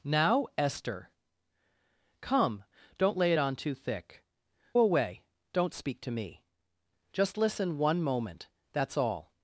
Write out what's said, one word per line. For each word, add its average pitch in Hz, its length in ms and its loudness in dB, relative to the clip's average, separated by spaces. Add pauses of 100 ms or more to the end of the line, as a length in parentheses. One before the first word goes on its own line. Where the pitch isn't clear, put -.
"Now, 160 440 2 (100)
Esther! 123 540 -4 (1080)
...Come, 139 420 0 (340)
don't 190 200 2
lay 175 160 2
it 160 60 4
on 139 200 0
too 143 180 -4
thick!" - 500 -8 (520)
"Away. 156 460 2 (300)
Don't 175 200 0
speak - 280 -6
to 123 100 -6
me!" 110 320 -6 (680)
"Just 190 240 -2
listen 202 400 -2
one 160 260 2
moment, 120 460 -4 (240)
that's 139 240 -2
all." 110 340 -2 (120)